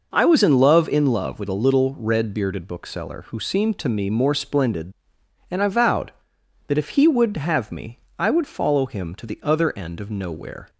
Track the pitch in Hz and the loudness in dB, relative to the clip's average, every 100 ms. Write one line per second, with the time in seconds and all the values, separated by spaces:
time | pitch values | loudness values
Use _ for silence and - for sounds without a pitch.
0 | _ - 208 311 202 131 135 165 156 147 | _ 0 4 4 6 6 6 4 4 0
1 | 143 110 80 - 98 101 127 135 131 139 | 2 0 -2 -6 -4 0 2 4 2 -2
2 | 110 113 110 104 98 92 87 87 - 90 | 0 0 0 -2 -2 -2 -8 -10 -8 -10
3 | 85 - - 113 - 190 220 208 127 107 | -8 -10 -10 -8 -4 0 0 -2 -2 0
4 | 98 110 135 143 - 143 127 85 85 - | 0 2 2 0 -2 0 2 0 -6 -14
5 | _ _ _ _ _ 185 202 214 233 104 | _ _ _ _ _ -2 0 2 2 0
6 | - _ _ _ _ _ _ 143 - - | -4 _ _ _ _ _ _ -2 0 4
7 | 311 247 233 190 147 151 107 80 - 120 | 4 4 0 0 -2 -2 -2 -8 -10 -14
8 | _ - 185 311 294 - 151 147 131 104 | _ -4 0 0 -2 -2 0 2 0 -4
9 | 85 95 113 - 147 156 165 - 85 85 | -6 -8 -10 -6 -2 0 0 -2 -8 -8
10 | 101 101 92 82 - 50 - | -6 -4 -4 -6 -10 -14 -16